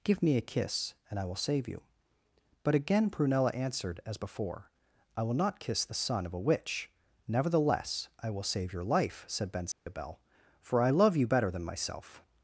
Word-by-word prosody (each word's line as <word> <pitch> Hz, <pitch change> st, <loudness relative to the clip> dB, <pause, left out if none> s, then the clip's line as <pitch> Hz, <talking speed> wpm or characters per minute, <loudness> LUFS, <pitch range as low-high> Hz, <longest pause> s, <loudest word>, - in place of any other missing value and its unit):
Give 205 Hz, -4 st, +2 dB
me 150 Hz, -6 st, +5 dB
a -, -, +1 dB
kiss, 115 Hz, -, -2 dB
and 100 Hz, -, -5 dB
I 95 Hz, -, -3 dB
will 90 Hz, 0 st, -6 dB
save 135 Hz, +6 st, 0 dB
you.' -, -, -9 dB, 0.8 s
But 150 Hz, 0 st, +4 dB
again 200 Hz, +9 st, +4 dB
Prunella 135 Hz, -7 st, +2 dB
answered 125 Hz, -9 st, -3 dB
as 110 Hz, -2 st, -6 dB
before, -, -, -7 dB, 0.5 s
'I 110 Hz, -, 0 dB
will 115 Hz, +1 st, -1 dB
not -, -, +1 dB
kiss -, -, 0 dB
the -, -, -13 dB
son -, -, 0 dB
of 85 Hz, -, -9 dB
a 90 Hz, -, -5 dB
witch.' -, -, 0 dB, 0.4 s
'Nevertheless, 150 Hz, +6 st, +2 dB
I 115 Hz, -, -5 dB
will 100 Hz, -2 st, -5 dB
save 95 Hz, -2 st, -2 dB
your 85 Hz, -2 st, -5 dB
life,' -, -, +1 dB
said 100 Hz, -3 st, -3 dB
Bensiabel, 90 Hz, -1 st, -7 dB, 0.4 s
'for 120 Hz, -1 st, +1 dB
I 125 Hz, -, +5 dB
love 195 Hz, +8 st, +7 dB
you 130 Hz, -5 st, +4 dB
better 120 Hz, -5 st, +3 dB
than 90 Hz, -1 st, -6 dB
myself. 85 Hz, -, -6 dB
120 Hz, 190 wpm, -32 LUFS, 95-145 Hz, 0.8 s, love